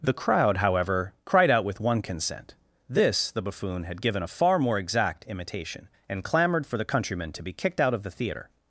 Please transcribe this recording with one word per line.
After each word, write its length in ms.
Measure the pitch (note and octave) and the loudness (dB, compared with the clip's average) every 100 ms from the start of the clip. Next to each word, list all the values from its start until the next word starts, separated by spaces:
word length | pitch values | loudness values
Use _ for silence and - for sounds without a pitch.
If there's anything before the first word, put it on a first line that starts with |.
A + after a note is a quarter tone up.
The 100 | C#3+ | 0
Crowd, 440 | - - G#3 A#2 F#2 | 0 2 4 4 4
however, 560 | G2 F#2 F2+ F#2 F#2 _ | 2 2 0 -2 -2 _
cried 240 | - F#3+ F3 | 2 4 6
out 140 | A#2 | 4
with 160 | G2 F#2+ | 2 -2
one 220 | A2 A#2 | 0 0
consent 540 | - E2+ - - - - _ _ - | -2 -6 -6 -8 -14 -20 _ _ -4
this 400 | C3+ F3 - - | 2 2 2 -2
the 100 | A2+ | -4
Buffoon 440 | G2 - G2 F2+ | -6 -6 -6 -4
had 160 | E2+ F2+ | -6 -2
given 200 | A#2 G2+ | -2 -2
a 60 | E2+ | -6
far 320 | - F3 F#3 | 2 2 4
more 180 | B2+ G#2 | 2 0
exact 460 | F2 A2+ G2 E2+ | 0 0 0 -2
imitation, 640 | - F#2+ F2 G2 D#2+ - - _ - | -10 -8 -8 -8 -10 -12 -16 _ -8
and 160 | G2 | -8
clamored 420 | - D#3+ F3 E3+ C#3+ | 0 2 2 0 -2
for 100 | A2+ | -4
the 60 | |
Countryman 480 | A2 B2+ - F2+ E2 | -2 -2 -2 -4 -6
to 100 | - | -8
be 120 | E2 | -10
kicked 260 | - F#3+ F3 | -4 -4 0
out 140 | C3+ | 0
of 100 | A#2 | 0
the 80 | G2+ | -6
theater. 380 | - A#2 D#2 - _ _ | -6 -6 -6 -12 _ _